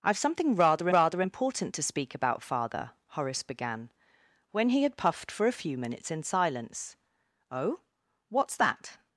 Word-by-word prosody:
'I've 205 0 +3
something 295 - +2
rather 170 0 +5
rather 180 0 +5
important 255 +8 -1
to 155 - -3
speak 140 -2 -2
about, - - 0
father,' - - -3 0.2
Horace 135 -4 -3
began, 120 -3 -7 0.6
when 220 +4 +2
he 275 +2 +4
had 285 -2 +1
puffed 170 -4 0
for 215 0 +1
a 245 -3 0
few 155 -8 -4
minutes 120 +6 -6
in 155 -1 -4
silence. 160 - -1 0.5
'Oh? - - -3 0.5
What's - - +1
that? - - +1
175 Hz, 155 wpm, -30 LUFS, 135-215 Hz, 0.6 s, rather